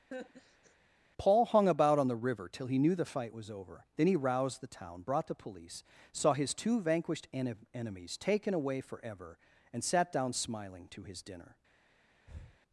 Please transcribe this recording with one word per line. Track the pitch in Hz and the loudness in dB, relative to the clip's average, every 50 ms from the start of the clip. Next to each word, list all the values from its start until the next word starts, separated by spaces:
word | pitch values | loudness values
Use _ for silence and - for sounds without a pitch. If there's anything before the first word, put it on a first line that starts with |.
| _ _ 262 254 254 - _ 262 _ _ _ _ _ _ _ _ _ _ _ _ _ _ _ | _ _ -14 -14 -14 -14 _ -20 _ _ _ _ _ _ _ _ _ _ _ _ _ _ _
Paul | - - 196 196 226 240 | 2 4 6 6 6 6
hung | - - 214 202 | 6 6 6 8
about | 185 160 143 151 147 151 | 6 6 6 6 6 6
on | 147 139 | 6 4
the | 127 123 | 2 2
river | 113 117 131 123 104 92 87 | 0 0 -2 -2 -2 -6 -12
till | - - 135 | -10 -10 -4
he | 123 135 | 0 2
knew | 131 143 160 190 | 4 4 4 4
the | 175 156 | 2 -2
fight | - - 139 120 110 113 | -4 -4 -6 -6 -6 -8
was | 113 107 101 | -12 -12 -10
over. | 107 98 92 82 82 73 - _ _ | -10 -12 -12 -14 -16 -20 -20 _ _
Then | - 156 | 2 4
he | 185 196 | 4 4
roused | 156 135 127 127 127 135 135 123 - | 4 2 2 2 2 0 -2 -4 -8
the | - | -14
town, | - - - 95 87 85 90 | -16 -14 -14 -14 -12 -12 -10
brought | 90 - 135 156 160 | -6 -2 -2 -2 -2
the | - 160 | -4 -10
police, | - - 127 98 87 85 85 - - _ _ - - - _ | -10 -10 -14 -12 -12 -16 -14 -16 -16 _ _ -20 -20 -20 _
saw | - - - 156 135 | -8 2 4 4 4
his | 139 143 127 - | 4 0 -2 -2
two | - - 214 240 240 | -2 0 0 0 2
vanquished | 180 160 160 170 160 - 160 - - _ | 2 2 2 2 0 -4 -6 -6 -6 _
en | - 131 127 123 110 101 107 _ - | -6 -4 -4 -4 -4 -8 -14 _ -10
enemies | 123 113 110 98 92 90 - - | -8 -8 -8 -8 -10 -12 -12 -14
taken | - - 185 208 208 - 214 190 | -6 -2 0 0 0 0 -2 -2
away | 165 139 139 135 131 | -2 -2 -2 -4 -4
forever, | - - 113 - - 117 104 87 90 82 85 _ _ _ _ _ _ _ | -6 -10 -14 -12 -10 -12 -12 -12 -14 -16 -16 _ _ _ _ _ _ _
and | - 120 - | -8 -6 -4
sat | - - 175 175 175 | 2 2 2 2 2
down | - 147 131 127 120 | 0 0 0 0 -2
smiling | - - - 117 107 101 95 92 87 87 - | -4 -4 -6 -6 -8 -8 -10 -12 -14 -16 -14
to | - 107 95 | -14 -14 -12
his | 107 92 - | -12 -12 -12
dinner." | - - 92 85 82 - - _ _ _ _ _ _ _ _ _ _ _ _ _ _ - - - - - - _ _ _ | -12 -12 -14 -14 -14 -18 -20 _ _ _ _ _ _ _ _ _ _ _ _ _ _ -18 -16 -16 -16 -18 -20 _ _ _